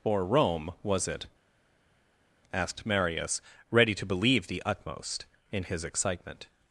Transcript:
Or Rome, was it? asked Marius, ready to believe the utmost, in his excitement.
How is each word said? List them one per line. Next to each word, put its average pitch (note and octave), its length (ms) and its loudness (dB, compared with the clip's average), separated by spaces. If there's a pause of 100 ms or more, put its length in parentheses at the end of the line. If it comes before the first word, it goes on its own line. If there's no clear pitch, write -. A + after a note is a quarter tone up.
Or G2+ 220 2
Rome, F2+ 460 2 (100)
was F#2+ 260 0
it? - 200 -6 (1300)
asked F2+ 320 -4
Marius, F2 560 0 (300)
ready A2+ 240 6
to - 100 -6
believe G2 420 2
the F2+ 180 -6
utmost, - 600 -6 (280)
in G2 100 -4
his E2+ 220 -6
excitement. - 640 -6 (240)